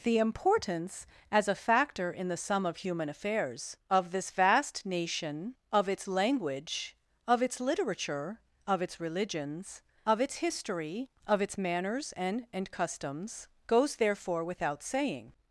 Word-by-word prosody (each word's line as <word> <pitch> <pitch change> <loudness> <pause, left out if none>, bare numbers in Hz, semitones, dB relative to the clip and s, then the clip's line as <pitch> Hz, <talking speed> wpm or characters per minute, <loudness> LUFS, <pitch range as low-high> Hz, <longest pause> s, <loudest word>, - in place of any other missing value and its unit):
The 230 -1 +4
importance, 220 - +1 0.3
as 210 0 +5
a 200 - +3
factor 230 -5 +3
in 185 +1 -5
the 175 -2 -2
sum 195 -2 +1
of 170 -2 -2
human 170 -5 -3
affairs, 150 - -3
of 190 -2 +3
this 190 0 -3
vast 200 +11 +5
nation, 170 +1 -3 0.2
of 205 -2 +5
its 195 +1 -2
language, 190 - 0 0.3
of 245 +1 +5
its 250 -1 0
literature, 230 - -2 0.2
of 195 -2 +2
its 180 -1 -4
religions, 165 -1 -4 0.2
of 220 +1 +4
its 265 +1 0
history, 240 - -3 0.2
of 210 -1 +4
its 200 0 -2
manners 195 - -1
and 195 +7 -3
and 190 0 -5
customs, 170 +2 -5 0.2
goes 245 +5 +4
therefore 195 -6 +1
without 145 -5 -3
saying. 270 +1 -2
195 Hz, 145 wpm, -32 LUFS, 170-230 Hz, 0.3 s, as